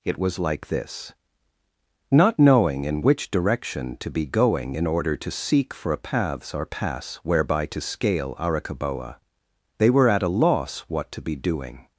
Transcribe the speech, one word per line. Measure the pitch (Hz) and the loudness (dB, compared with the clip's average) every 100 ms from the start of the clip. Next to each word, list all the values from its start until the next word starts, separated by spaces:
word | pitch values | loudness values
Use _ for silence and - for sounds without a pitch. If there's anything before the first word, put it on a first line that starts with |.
It | 95 - | -4 -2
was | 92 92 | -2 0
like | 85 78 - | -2 -2 -2
this: | 76 57 - - _ _ _ _ _ _ _ _ _ _ | -4 -4 -14 -16 _ _ _ _ _ _ _ _ _ _
Not | 139 196 220 | 6 6 6
knowing | 143 127 87 69 | 8 8 4 0
in | 71 76 | -2 0
which | 120 143 - | 2 0 0
direction | 92 92 120 - - 64 60 | 0 0 -2 -4 -8 -8 -8
to | - | -6
be | 73 | -4
going | 73 98 120 80 64 | -2 2 2 2 -4
in | 71 82 | -2 0
order | 82 78 73 | 0 -2 -4
to | 87 | -6
seek | - - 143 131 | -8 0 0 0
for | - 87 | -6 -4
a | 73 | -4
paths | - 127 90 69 - | -4 -4 -2 -4 -8
or | 76 | -8
pass | - - 95 65 - - | -8 -6 -6 -6 -10 -12
whereby | 80 82 76 76 76 | 0 0 2 -2 -2
to | - | -6
scale | - - 104 85 67 - | -8 -2 0 0 -4 -4
Arakkaboa, | 85 78 - 65 71 65 60 60 _ _ _ _ _ _ | -2 -2 -4 -6 -4 -4 -10 -16 _ _ _ _ _ _
they | 113 | 4
were | 131 123 | 6 4
at | 101 | 4
a | 92 | 0
loss | 98 165 113 69 - - | 2 2 2 -4 -12 -6
what | 78 - | -6 -6
to | - | -8
be | 71 | -6
doing. | 71 87 78 64 64 _ | -4 -2 -2 -6 -14 _